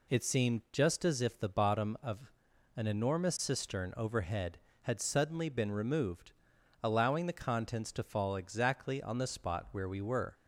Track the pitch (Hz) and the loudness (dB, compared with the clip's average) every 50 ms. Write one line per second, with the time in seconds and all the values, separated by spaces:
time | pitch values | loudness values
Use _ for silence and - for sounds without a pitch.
0 | _ - 135 117 - - - 135 123 120 120 110 - _ - - 139 165 - - | _ 2 0 2 2 2 2 4 4 4 2 0 -4 _ 2 4 4 4 4 2
1 | - 175 151 123 123 113 - - - 98 - 107 104 101 104 107 107 107 110 - | 2 0 2 2 0 -2 0 -2 -6 -2 2 4 4 4 4 2 0 -2 -4 -4
2 | - 127 104 107 135 - - _ _ _ _ _ _ _ _ - 110 107 104 104 | -6 -6 -6 -6 -10 -20 -20 _ _ _ _ _ _ _ _ -2 -2 0 0 2
3 | 113 127 156 170 180 180 160 - - - 135 - - - - 98 92 90 - - | 2 2 2 2 2 0 0 0 -2 -2 -2 -2 -2 -4 -4 -4 -4 -4 -4 -4
4 | 113 110 113 113 92 80 110 104 92 85 - - _ _ _ _ _ - 117 - | -4 0 0 -2 0 0 -2 -2 -2 -4 -6 -8 _ _ _ _ _ -4 -4 -2
5 | - - - 143 151 156 165 165 165 160 131 120 107 104 104 104 107 120 147 160 | -2 0 2 2 2 2 -2 -4 -4 -2 0 0 0 0 0 -2 0 0 0 0
6 | 131 92 85 - - - _ _ _ _ _ _ _ _ _ _ - 113 110 113 | 0 0 -4 -6 -12 -20 _ _ _ _ _ _ _ _ _ _ 0 2 4 4
7 | 117 127 143 160 175 175 170 - - 135 120 113 113 - - 113 110 - - - | 4 4 2 0 -2 -4 -4 -4 -2 0 0 0 -2 -2 -4 -4 -4 -4 -4 -6
8 | 113 - - 107 98 98 98 95 90 - - 110 120 127 135 - - - 135 139 | -6 -2 0 0 0 2 0 -2 -4 -6 -2 0 2 0 0 -2 -4 -6 -4 -4
9 | - - 113 123 131 127 - - - 90 85 - - - - 101 95 92 95 98 | -4 -4 -2 -2 -2 -2 -4 -6 -4 -2 -2 -2 -4 -6 -6 -4 -4 -4 -4 -4
10 | 101 107 127 123 92 - - _ _ | -4 -2 -2 -2 -2 -4 -8 _ _